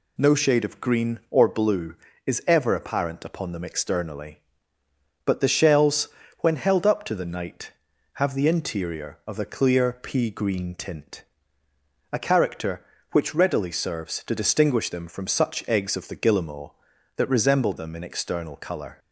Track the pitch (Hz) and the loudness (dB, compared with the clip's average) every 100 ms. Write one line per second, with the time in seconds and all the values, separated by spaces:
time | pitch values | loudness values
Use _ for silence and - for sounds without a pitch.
0 | _ - 139 143 - 120 101 - 123 117 | _ 2 4 4 4 2 0 -4 0 0
1 | 117 117 _ 131 113 113 110 95 82 - | 0 -6 _ 6 6 6 0 0 -4 -12
2 | - _ - 123 - 165 120 90 - 107 | -20 _ -4 -2 2 2 2 -2 -2 -2
3 | 85 85 - - 90 85 85 - - 90 | -2 -6 -12 -8 -6 -6 -6 -6 -2 -2
4 | 82 73 76 73 _ _ _ _ _ _ | -2 -8 -12 -16 _ _ _ _ _ _
5 | _ _ - 123 131 - 156 147 151 143 | _ _ -2 0 0 4 6 6 4 2
6 | - _ - _ 165 151 196 190 196 208 | -6 _ -20 _ 0 0 0 2 2 0
7 | - 95 87 87 87 - - _ _ _ | -4 -6 -4 -6 -8 -10 -18 _ _ _
8 | _ - 143 135 147 170 156 101 87 80 | _ -2 -2 2 2 2 -2 -4 -2 -4
9 | 73 - - 107 101 - 131 127 127 120 | -8 -12 -10 -6 -8 0 2 4 2 -4
10 | - 131 117 - 101 92 90 87 - 82 | -4 -2 -2 -2 -2 -2 -4 -8 -10 -10
11 | - - _ _ _ _ _ _ _ _ | -12 -20 _ _ _ _ _ _ _ _
12 | _ 156 - 180 147 - 104 90 _ _ | _ -8 2 4 4 0 -4 -4 _ _
13 | _ 151 - 151 185 135 92 - 95 82 | _ 0 2 2 2 2 -2 -4 -4 -6
14 | 80 - - 110 107 - 151 123 - 87 | -6 -10 -6 -2 0 2 4 2 -2 -8
15 | 85 - 92 - - - - 110 98 95 | -8 -8 -6 -2 -2 -2 0 0 0 -6
16 | - 87 113 101 80 73 69 _ _ _ | -6 0 2 2 -2 -8 -12 _ _ _
17 | _ - 117 127 123 139 113 85 80 82 | _ -4 0 2 2 2 0 -2 -8 -8
18 | 87 - - 87 82 71 - 80 69 - | -8 -10 -4 -4 -4 -12 -10 -8 -8 -14
19 | _ | _